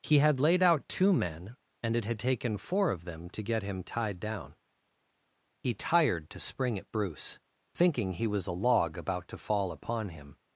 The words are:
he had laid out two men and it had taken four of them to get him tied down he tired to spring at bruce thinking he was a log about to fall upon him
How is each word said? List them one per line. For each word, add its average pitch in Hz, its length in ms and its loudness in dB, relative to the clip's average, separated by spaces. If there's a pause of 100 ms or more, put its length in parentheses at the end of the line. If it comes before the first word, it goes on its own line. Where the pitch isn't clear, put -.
he 151 160 4
had 143 200 4
laid 170 240 4
out 170 260 2
two 196 240 4
men 92 420 -2 (280)
and 113 120 0
it 113 100 0
had 107 140 -2
taken 120 380 0
four 185 340 0
of 85 140 -4
them 85 240 -6
to - 140 -6
get 110 200 0
him 95 200 -4
tied 104 360 -4
down 98 360 -6 (1040)
he 113 120 0
tired 104 580 2
to 101 80 -10
spring 123 400 -2
at - 120 -12
bruce 101 480 -2 (340)
thinking 127 400 2
he 90 140 -2
was 101 200 0
a 95 40 -2
log 92 460 2
about 90 320 -4
to - 80 -8
fall 98 340 0
upon 110 380 -4
him 71 280 -12 (180)